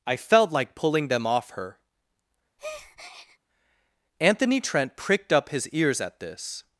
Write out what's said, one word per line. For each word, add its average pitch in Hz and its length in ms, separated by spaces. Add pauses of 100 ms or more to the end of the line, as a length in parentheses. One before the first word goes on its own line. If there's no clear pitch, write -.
I 127 100
felt 214 340
like 135 240
pulling 151 340
them 117 180
off 117 240
her." 95 280 (2500)
Anthony 240 420
Trent 139 340
pricked - 380
up 147 160
his 131 200
ears 147 300
at 92 200
this. - 440 (180)